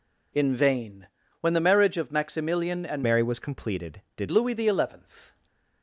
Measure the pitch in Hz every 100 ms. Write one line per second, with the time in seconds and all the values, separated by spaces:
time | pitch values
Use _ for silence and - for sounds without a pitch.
0 | _ _ _ 147 143 123 139 131 113 98
1 | 95 _ _ _ 165 170 170 208 202 170
2 | 143 151 151 165 156 175 170 180 175 143
3 | 120 117 117 120 - 135 113 92 85 90
4 | _ - 101 190 240 226 220 190 127 -
5 | _ - - _ _ _ _ _